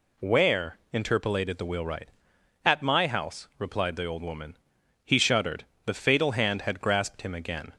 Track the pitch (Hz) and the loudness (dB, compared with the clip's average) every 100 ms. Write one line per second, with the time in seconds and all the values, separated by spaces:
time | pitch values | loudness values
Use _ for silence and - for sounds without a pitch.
0 | _ _ 95 123 180 101 82 - _ 117 | _ _ 2 4 4 2 -2 -10 _ -4
1 | 110 117 113 101 95 87 87 87 82 78 | 0 0 2 0 -2 -4 -4 -4 -4 -6
2 | - _ _ _ _ _ 165 151 139 151 | -10 _ _ _ _ _ 2 2 2 2
3 | 180 117 80 - - _ 95 107 90 85 | 2 -2 -4 -10 -18 _ -6 -2 -2 -2
4 | 87 82 85 78 78 - _ _ _ _ | -6 -6 -6 -8 -12 -16 _ _ _ _
5 | - 127 - 117 90 - - _ - 98 | 2 2 4 2 2 -6 -12 _ -8 0
6 | - 139 151 117 107 101 107 95 107 101 | 2 4 2 2 0 0 -4 -2 0 0
7 | 101 - 98 87 82 82 - | 0 -8 -8 -8 -6 -8 -8